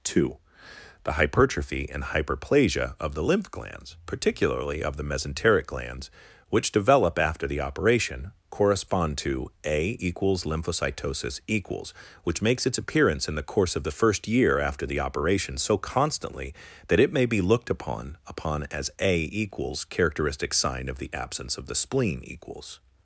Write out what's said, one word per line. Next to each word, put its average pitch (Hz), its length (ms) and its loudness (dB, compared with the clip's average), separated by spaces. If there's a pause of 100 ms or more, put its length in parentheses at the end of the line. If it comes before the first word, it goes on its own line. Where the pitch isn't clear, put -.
Two, 67 340 2 (640)
The - 100 -2
hypertrophy 73 760 2
and 69 120 -6
hyperplasia 73 960 0
of 73 160 -6
the 78 80 -2
lymph 180 260 0
glands, - 560 -12
particularly 73 800 0
of 71 140 -2
the 73 60 -6
mesenteric 73 640 2
glands, 62 440 -8 (380)
which 117 220 2
develop 104 460 6
after 76 300 0
the 71 140 -2
operation 78 720 0 (180)
correspond 95 680 2
to 65 320 -2 (140)
a 78 360 0
equals 92 440 0
lymphocytosis 71 1040 -4
equals, - 460 -4 (300)
which - 180 -2
makes 120 240 2
its 123 120 0
appearance 101 500 2
in 78 80 -4
the 76 80 -2
course - 320 2
of 71 80 -2
the - 80 -2
first - 360 2
year 104 320 4
after 71 260 -2
the 69 140 -2
operation 69 580 0
so 104 200 2
constantly 98 760 -4 (340)
that 85 120 6
it 131 140 6
may 135 120 4
be 113 160 2
looked 104 280 2
upon 65 480 -6 (100)
upon 76 420 -4
as 71 300 -6
a 85 320 2
equals 78 540 -4
characteristic 76 680 0
sign 65 360 -2
of 65 100 -8
the - 140 -8
absence - 440 -8
of 65 100 -12
the 60 80 -8
spleen 104 480 -2
equals. - 560 -14 (260)